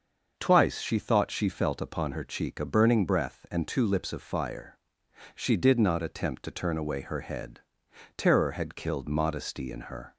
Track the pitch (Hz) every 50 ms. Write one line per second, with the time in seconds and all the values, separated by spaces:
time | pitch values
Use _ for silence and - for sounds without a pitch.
0 | _ _ _ _ _ _ _ _ - - 180 170 107 73 - - - - 117 104
1 | - - 117 104 - - - - 107 95 - - - 78 69 - - - - 82
2 | 78 71 67 78 73 - - - 78 69 - - 76 73 - 107 110 117 120 110
3 | 95 78 95 85 69 64 - _ - - - 85 82 - - 131 120 101 98 92
4 | - - - 71 - - - 85 73 60 55 55 58 - - _ _ _ _ _
5 | _ _ _ - - - _ - - - 117 90 120 131 131 117 110 92 85 82
6 | 82 80 _ - - 80 65 - - 80 - - - 87 82 80 78 76 71 69
7 | - - 76 71 - - 76 60 55 57 58 - _ _ _ _ _ _ _ -
8 | - - _ - - 180 147 104 80 71 - 87 82 73 - - - 80 80 73
9 | 62 71 76 78 78 78 76 73 - - - - 67 62 58 58 57 - - 60
10 | 60 - _